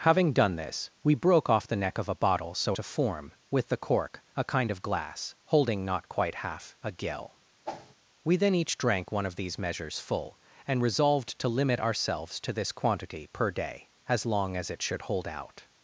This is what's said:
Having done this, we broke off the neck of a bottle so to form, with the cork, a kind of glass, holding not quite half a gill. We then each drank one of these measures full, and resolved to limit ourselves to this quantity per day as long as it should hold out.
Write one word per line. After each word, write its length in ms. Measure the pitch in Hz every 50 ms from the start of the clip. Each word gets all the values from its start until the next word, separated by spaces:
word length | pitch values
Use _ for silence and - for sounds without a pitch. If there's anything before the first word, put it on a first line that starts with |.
Having 320 | - 165 160 180 180 160 120
done 220 | 135 117 98 90
this, 340 | 82 78 67 - - - - _ _ -
we 100 | 151 151
broke 340 | 120 - 180 185 160 -
off 200 | - 117 107 -
the 80 | - 117
neck 240 | 101 98 95 - -
of 100 | 98 104
a 60 | 92
bottle 400 | - - 98 92 87 82 85 87
so 220 | - - -
to 100 | 98 -
form, 520 | - - - - 139 110 90 76 73 71 - _ _ _
with 180 | 135 135 -
the 80 | _ 127
cork, 460 | - - - 131 101 80 - - - _ _ _
a 100 | - 127
kind 280 | - - 131 123 110
of 100 | 101 92
glass, 540 | - 101 98 85 76 78 78 - - - - _ _
holding 360 | - - 151 139 113 107 98 95
not 240 | 95 92 90 -
quite 280 | _ - - 95 85 -
half 380 | - - 92 80 80 - - - _
a 80 | - 110
gill. 440 | 90 - 101 85 73 - - - _ _ _ _ _ _ _ - - - - - - _ _ _ _ _
We 140 | _ 151 180
then 180 | 170 196 202 190
each 220 | 175 160 - -
drank 340 | - - 120 104 92 90 -
one 140 | 110 101 98
of 120 | 95 90
these 220 | 90 98 90 - -
measures 400 | 98 87 85 - 82 76 - -
full, 400 | - - 113 87 71 57 - _ _ - - - - -
and 140 | 135 123
resolved 560 | 120 120 104 - 143 143 147 143 123 - - _
to 100 | - 123
limit 320 | 117 127 143 135 123 -
ourselves 580 | - 117 110 - - - 87 78 82 - - -
to 100 | - -
this 180 | 104 107 98 -
quantity 600 | - - - 120 104 90 92 - - 80 73 -
per 180 | - - 123 104
day 380 | 87 - 82 73 - - - _ _ _ _ -
as 160 | 127 113 -
long 320 | 117 107 101 98 95 92 92
as 120 | 87 -
it 120 | 85 -
should 180 | - - 95 90
hold 240 | - - 107 92 87
out. 380 | 82 78 73 69 - _ - - _ _ _